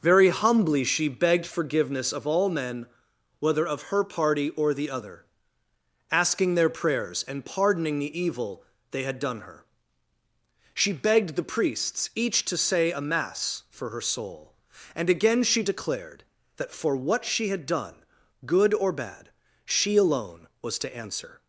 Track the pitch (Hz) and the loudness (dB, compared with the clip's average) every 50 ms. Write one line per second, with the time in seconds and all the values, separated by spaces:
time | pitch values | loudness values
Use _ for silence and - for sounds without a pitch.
0 | - 165 180 190 190 185 156 - 202 226 240 233 196 156 147 139 131 - - - | 6 6 8 8 8 6 4 4 2 4 4 6 4 4 2 2 2 0 -2 -2
1 | 156 147 123 - 175 170 175 180 170 - - 175 160 131 143 156 147 131 139 131 | -2 -4 0 0 2 4 4 2 0 -4 -4 -4 -4 0 2 0 0 2 -2 -4
2 | 123 - 143 143 110 147 156 175 196 196 175 147 127 123 123 120 120 - _ _ | -4 -4 -6 -4 -2 0 0 2 0 0 0 -2 -4 -4 -6 -8 -10 -14 _ _
3 | _ _ _ _ _ _ _ _ 143 156 156 151 165 170 151 135 - - 196 202 | _ _ _ _ _ _ _ _ 0 0 2 2 0 0 -2 -6 -4 -2 0 0
4 | 196 202 - - 160 151 151 147 143 151 - 156 151 151 143 139 147 143 135 127 | 0 0 -2 0 2 2 2 2 0 -2 -2 0 0 0 0 0 -4 -4 -4 -6
5 | 104 98 87 82 _ _ _ _ _ _ _ _ _ _ _ _ _ _ _ _ | -8 -10 -16 -18 _ _ _ _ _ _ _ _ _ _ _ _ _ _ _ _
6 | _ _ - 170 175 - - - 190 180 175 170 165 160 165 - - 160 139 123 | _ _ 0 2 2 0 2 2 2 2 4 4 4 2 2 0 0 0 0 0
7 | 104 90 - - - - 139 139 - - - 190 196 208 202 170 160 156 147 143 | -2 -4 -6 -8 -6 -6 -8 -8 -8 -8 -2 2 2 2 2 2 0 -2 -2 -2
8 | 143 147 - 170 180 175 139 120 120 101 95 - _ _ _ _ _ _ - 135 | -4 -4 -4 -2 -2 -2 -2 -4 -6 -6 -8 -12 _ _ _ _ _ _ -6 -4
9 | 131 135 131 123 139 131 120 107 90 95 82 - _ _ _ _ _ _ _ _ | -4 -4 -4 -2 -4 -4 -4 -6 -10 -14 -18 -20 _ _ _ _ _ _ _ _
10 | _ _ _ _ _ _ _ _ _ _ _ _ _ _ _ - - 202 185 127 | _ _ _ _ _ _ _ _ _ _ _ _ _ _ _ -2 0 0 -2 0
11 | - 214 220 226 208 170 139 175 156 - - 226 208 151 110 - - - - - | 2 4 4 4 4 2 -2 -4 -4 -2 -2 0 0 0 0 -2 -6 -6 -6 -6
12 | - - _ 214 233 247 - - - - 185 165 - - 196 170 165 165 170 143 | -8 -6 _ -2 -2 0 0 0 -2 0 -2 -2 0 0 2 2 2 0 0 -2
13 | 143 147 165 160 131 95 - - - - - - _ _ - - 135 113 110 117 | -4 -2 -2 -2 -2 -4 -6 -6 -6 -6 -6 -10 _ _ -12 -10 -10 -8 -8 -6
14 | 107 - - 127 110 98 87 78 78 - _ _ _ _ _ - - - - 156 | -4 -4 -4 -4 -6 -8 -10 -12 -18 -20 _ _ _ _ _ -20 -20 -12 -6 -2
15 | 170 180 180 147 208 220 233 247 240 - - 233 202 202 196 - - 165 135 104 | 2 2 2 4 4 4 4 4 2 2 2 2 2 0 -2 -2 -2 -4 -4 -4
16 | 87 78 - - - _ _ _ _ _ _ - 143 - - - - 151 139 131 | -6 -12 -16 -20 -20 _ _ _ _ _ _ -10 -10 -10 -8 -4 -2 0 0 0
17 | 127 147 214 247 - - - - 220 196 196 180 139 131 165 143 104 85 - - | 0 0 0 0 0 -4 -4 -2 -2 -2 -4 -4 -2 -2 -2 -2 -2 -6 -14 -20
18 | _ _ _ _ _ _ _ _ - 120 160 185 208 208 208 202 190 190 160 135 | _ _ _ _ _ _ _ _ -4 2 4 4 6 4 4 2 2 0 0 -2
19 | 120 98 90 - - - _ _ _ _ _ _ _ - - - - 202 208 202 | -8 -8 -10 -18 -20 -20 _ _ _ _ _ _ _ -4 -2 0 0 4 4 4
20 | 202 170 147 127 107 92 85 85 82 _ _ _ - 117 - - - 127 120 120 | 6 6 2 0 -2 -6 -12 -18 -20 _ _ _ -8 -8 -6 -4 -6 -8 -6 -10
21 | 113 101 - - - - - _ _ | -10 -8 -10 -10 -12 -14 -20 _ _